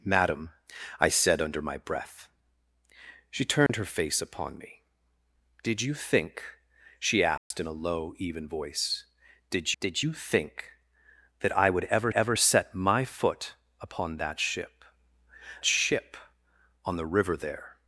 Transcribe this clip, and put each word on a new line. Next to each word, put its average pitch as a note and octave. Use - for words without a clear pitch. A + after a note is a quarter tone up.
"Madam," F2
I D#2+
said E2
under D2+
my C#2+
breath. -
She -
turned C#3+
her G#2+
face -
upon -
me. -
"Did A2
you C3+
think," -
she G2
asked D#2+
in E2
a D#2+
low, E2
even E2
voice, D2+
"did F2+
did F#2
you D#3
think -
that G2
I G2
would F2+
ever A2
ever A2
set -
my G2
foot -
upon E2
that D#2
ship, -
ship -
on F#2
the E2
river F2+
there? D2